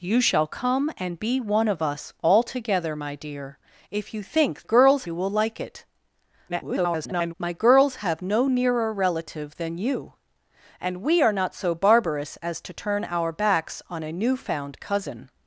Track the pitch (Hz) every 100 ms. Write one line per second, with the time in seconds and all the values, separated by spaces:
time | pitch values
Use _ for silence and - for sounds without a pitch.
0 | 175 233 233 160 156 - 254 262 285 -
1 | 185 165 220 262 220 208 226 170 156 143
2 | - _ 165 202 240 254 226 185 160 151
3 | 147 147 151 143 139 139 _ _ _ 208
4 | 202 214 196 320 269 147 - 233 269 277
5 | 175 170 190 208 220 220 135 - _ _
6 | _ _ _ _ _ 170 - 247 175 160
7 | 151 180 170 165 175 175 226 269 277 -
8 | 208 160 185 214 269 247 247 247 220 202
9 | 185 165 160 156 147 - 165 170 226 247
10 | 135 _ _ _ _ _ - _ 180 180
11 | 226 349 247 202 185 - 180 165 196 233
12 | 175 147 147 - 170 165 - - 208 202
13 | 208 175 165 165 208 175 - - - 170
14 | 156 170 233 254 - 151 143 135 - 202
15 | 185 117 127 _